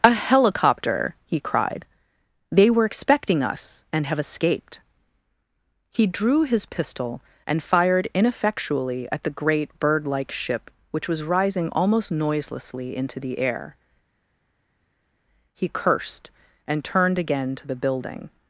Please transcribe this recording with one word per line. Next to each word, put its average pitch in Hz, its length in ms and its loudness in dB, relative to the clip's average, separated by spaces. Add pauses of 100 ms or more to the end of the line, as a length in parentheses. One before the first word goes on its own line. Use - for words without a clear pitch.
"A 240 100 6
helicopter!" 196 1000 2 (140)
he 156 120 0
cried. - 460 -2 (640)
"They 196 200 6
were 226 160 2
expecting 202 580 2
us - 480 -6
and 151 160 0
have 143 100 -2
escaped!" - 640 -2 (1120)
He 220 160 2
drew 240 360 2
his 240 220 0
pistol - 560 -6 (240)
and 156 160 0
fired 185 520 2
ineffectually 143 960 -2
at 151 120 -4
the 147 140 -4
great 151 320 0 (100)
bird 151 260 0
like 139 260 -4
ship - 380 -6 (220)
which 156 160 -4
was 156 160 -2
rising 180 480 0
almost 208 400 0
noiselessly 151 840 -4
into 131 240 -6
the 131 200 -6
air. 135 360 -4 (1800)
He 180 140 -4
cursed - 600 -2 (360)
and 151 160 -2
turned 185 360 2
again 135 380 -2
to - 100 -16
the 135 100 -4
building. 127 540 -4 (180)